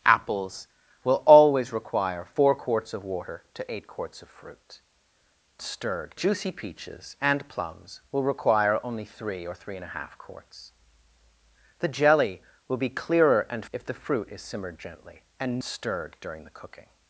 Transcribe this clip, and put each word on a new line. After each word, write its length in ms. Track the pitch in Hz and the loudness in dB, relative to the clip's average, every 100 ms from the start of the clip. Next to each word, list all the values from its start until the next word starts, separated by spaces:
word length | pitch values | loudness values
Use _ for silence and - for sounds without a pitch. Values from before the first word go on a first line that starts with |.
Apples 600 | - 107 - 101 95 - - _ _ _ | 6 4 2 -4 -4 -10 -20 _ _ _
will 200 | 127 131 | 0 2
always 460 | - 151 151 135 120 | 10 10 10 4 -2
require 540 | 113 - 110 95 90 | -6 -4 -2 -2 -4
four 300 | 90 - 139 | -6 2 4
quarts 380 | 135 - 110 - | 4 0 -2 -2
of 100 | 104 | -10
water 400 | 98 92 87 85 _ | -6 -8 -8 -14 _
to 160 | - - | -12 -8
eight 160 | 107 - | -8 -10
quarts 360 | - 82 - | -12 -10 -12
of 60 | - | -20
fruit, 520 | - 82 76 _ - _ _ _ _ _ _ _ _ | -20 -20 -20 _ -20 _ _ _ _ _ _ _ _
stirred 540 | - - 113 90 76 - | -14 -8 -6 -4 -8 -4
juicy 340 | 185 202 185 | -2 -2 -6
peaches 640 | - 92 - - - - - | -8 -12 -12 -14 -14 -16 -4
and 260 | 143 143 143 | 0 0 -4
plums 540 | - 82 87 87 - _ | -8 -8 -10 -20 -20 _
will 120 | 139 | -2
require 640 | 135 135 135 107 104 107 | -2 0 2 4 4 0
only 200 | 123 113 | -2 -8
three 420 | 107 - 107 92 85 | -10 -8 -8 -6 -8
or 80 | |
three 220 | 90 - 95 | -10 -10 -12
and 80 | |
a 100 | 87 | -10
half 220 | 87 67 - | -10 -12 -16
quarts. 560 | - - _ - - _ _ _ _ _ _ _ _ _ _ _ | -18 -18 _ -20 -20 _ _ _ _ _ _ _ _ _ _ _
The 80 | 170 | -6
jelly 540 | 135 147 156 113 92 _ _ _ | 2 4 4 2 -4 _ _ _
will 100 | 127 | -2
be 120 | 131 | -2
clearer 580 | - - 170 156 113 - | -4 0 4 6 4 2
and 160 | 117 101 | -8 -8
if 120 | 120 | -10
the 100 | - | -8
fruit 340 | 123 - 131 98 | -10 -4 -4 -4
is 120 | 101 | -14
simmered 360 | - 110 92 85 | -12 -10 -10 -12
gently 440 | 87 82 87 80 _ _ | -16 -16 -20 -20 _ _
and 180 | 131 123 | -6 -4
stirred 540 | - - 120 92 76 - | -8 -8 -6 -6 -8 -12
during 240 | 90 80 | -12 -12
the 120 | 76 | -16
cooking. 300 | - - - - _ | -20 -20 -20 -20 _